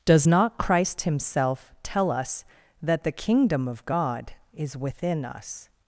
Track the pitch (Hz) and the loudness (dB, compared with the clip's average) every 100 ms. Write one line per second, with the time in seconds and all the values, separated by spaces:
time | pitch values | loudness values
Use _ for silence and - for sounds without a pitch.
0 | - 160 165 175 226 - - 175 185 - | 6 6 8 4 4 -2 0 2 0 -4
1 | 180 147 - 143 131 135 - - - 202 | -2 -2 -2 -2 0 -2 -10 -16 -6 -2
2 | 185 123 127 - - _ _ _ 156 165 | 0 -2 -6 -10 -16 _ _ _ -2 -2
3 | 160 - - 247 247 147 127 117 - 165 | -2 -4 0 2 4 2 -2 -8 -4 -2
4 | 147 120 117 - _ - 147 135 135 - | -2 -4 -10 -18 _ -8 -8 -6 -8 -4
5 | 175 160 127 - - - - _ | -4 -2 -4 -10 -14 -16 -18 _